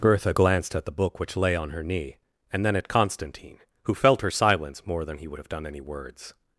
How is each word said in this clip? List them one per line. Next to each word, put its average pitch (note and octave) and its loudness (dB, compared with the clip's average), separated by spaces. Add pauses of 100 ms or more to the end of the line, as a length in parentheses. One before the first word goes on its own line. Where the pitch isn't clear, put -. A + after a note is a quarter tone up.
Bertha G#2 4
glanced F#2 4
at D#2+ -4
the D#2 -6
book F2+ -2
which - -6
lay F#2 2
on D#2 -4
her D#2 -8
knee, E2 -4 (360)
and G2+ -2
then G#2 2
at F#2 -2
Constantine, G2 -2 (260)
who G#2+ 0
felt C3+ 4
her G2 0
silence E2+ 2
more E2 -2
than D2+ -8
he D#2 -12
would D2 -10
have - -16
done D#2 -6
any C#2+ -12
words. C#2 -12 (240)